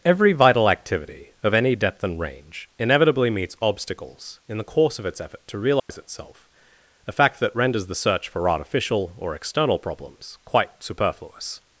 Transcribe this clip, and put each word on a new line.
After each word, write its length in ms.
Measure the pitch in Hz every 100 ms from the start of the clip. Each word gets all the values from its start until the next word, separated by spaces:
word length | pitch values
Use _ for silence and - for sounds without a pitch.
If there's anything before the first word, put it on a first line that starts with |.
Every 300 | 170 180 208
vital 340 | 160 131 123 107
activity 640 | 90 - 87 73 - - _
of 100 | 107
any 220 | 110 127
depth 280 | 113 101 -
and 160 | 98 82
range 520 | 78 67 76 - - -
inevitably 500 | 117 143 156 131 120
meets 260 | 104 90 -
obstacles 760 | 110 101 - 92 64 - - - -
in 80 | 107
the 60 |
course 340 | 104 - 156 -
of 80 |
its 160 | 95 -
effort 200 | - -
to 140 | - 104
realize 360 | 120 139 -
itself 520 | - - - 82 - _ _ _ _ _ _ -
a 40 |
fact 280 | - 143 -
that 160 | 113
renders 300 | 117 127 117
the 80 | 92
search 340 | 90 110 92 -
for 220 | 87 87
artificial 640 | 80 76 135 - 110 87
or 200 | 90 87
external 420 | 76 - - 151 90
problems 640 | 87 80 71 - - -
quite 380 | - 117 101 _
superfluous. 800 | - 90 101 - 82 - - - _ _